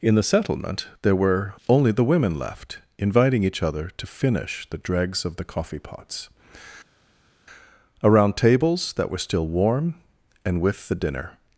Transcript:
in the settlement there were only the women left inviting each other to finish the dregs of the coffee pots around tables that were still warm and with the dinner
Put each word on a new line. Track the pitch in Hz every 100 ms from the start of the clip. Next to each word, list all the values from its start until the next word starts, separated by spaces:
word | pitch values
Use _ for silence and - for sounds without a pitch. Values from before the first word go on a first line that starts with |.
in | 113
the | 107
settlement | - 202 - 69 - 92 - -
there | 104
were | 95 95 92 101 - -
only | 135 131
the | 107 120
women | 170 107 76
left | 60 - - - _ -
inviting | 101 113 131 127
each | 95 -
other | 82 76 85 -
to | -
finish | - 135 104 - - -
the | -
dregs | - 90 90 92
of | 90
the | 82
coffee | 85 - 80 76
pots | - - - - - _ _ - - - - _ _ _ _ _ - - - _ _ _
around | 107 107 104 -
tables | 117 127 160 175 -
that | - -
were | 92
still | - 90 80
warm | 85 104 127 165 156 _ _ _ _ 92
and | 87
with | 92 101 -
the | 87
dinner | 78 67 - _ _